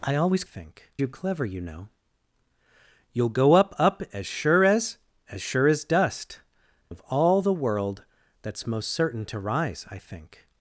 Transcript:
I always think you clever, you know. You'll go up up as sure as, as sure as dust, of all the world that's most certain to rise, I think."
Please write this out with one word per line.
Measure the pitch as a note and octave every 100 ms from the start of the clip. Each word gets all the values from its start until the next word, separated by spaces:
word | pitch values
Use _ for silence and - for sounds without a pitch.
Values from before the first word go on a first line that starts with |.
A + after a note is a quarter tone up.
I | -
always | C#3+ F3 F#3
think | - G#2 D#2 - _ -
you | C3+
clever, | C3 F#3+ E3+
you | A2+ F#2
know. | F2 D#2+ G2+ _ _ _ _ _ _ _ _ _ _ _ _
You'll | A#2+ A#2+
go | A2+ C#3
up | F3 G3 -
up | E3+ - -
as | G2+ G2
sure | - D3+ F3
as, | F#3+ G#3+ A3+ - _ _ _
as | G2
sure | - C3 C#3+
as | D3+
dust, | - E3 D#3 - - - _ _ _ _ _
of | F2 -
all | C3 E3+ F#3+
the | G3
world | F3+ C3 G#2 G2+ G2+ _ _ _ _
that's | G#2+ - -
most | A2+ -
certain | - E3 A#2 G#2
to | A2
rise, | G2 C3 D#3 E2 -
I | G2+
think." | - F2+ D2+ - _ _